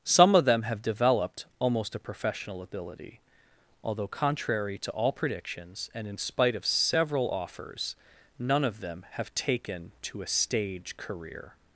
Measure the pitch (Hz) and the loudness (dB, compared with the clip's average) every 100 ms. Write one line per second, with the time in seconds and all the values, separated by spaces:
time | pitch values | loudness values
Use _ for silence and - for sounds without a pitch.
0 | - - 185 196 127 117 113 110 113 104 | 4 8 10 10 8 4 2 -2 -2 2
1 | 123 117 92 - - _ 127 117 104 107 | 4 4 0 -6 -16 _ 2 2 -2 -6
2 | - 101 113 - - 92 90 98 87 87 | -8 -4 -4 -4 -8 -10 -8 -8 -8 -10
3 | - - _ _ _ _ _ _ 110 107 | -14 -18 _ _ _ _ _ _ -6 -4
4 | 101 - 143 147 - 110 101 101 - - | -4 0 0 0 -2 0 -2 -6 -6 0
5 | 120 - 147 92 - - 87 95 - 117 | 0 0 -4 -4 -8 -10 -10 -10 -10 -8
6 | 107 101 - - 123 110 - - - 165 | -8 -6 -4 2 2 2 -2 0 2 2
7 | 156 143 123 95 87 - - - - - | 2 0 0 -2 -6 -10 -12 -10 -10 -10
8 | - - _ - 123 143 135 104 92 85 | -20 -20 _ -8 0 2 2 -2 -8 -8
9 | - - 110 - - 123 - 90 87 - | -10 -8 -6 -2 0 -2 -2 -8 -10 -12
10 | - 101 92 - - 113 101 92 - - | -10 -8 -4 -2 0 0 -2 -6 -10 -12
11 | - 92 80 80 - - _ | -10 -10 -10 -12 -14 -20 _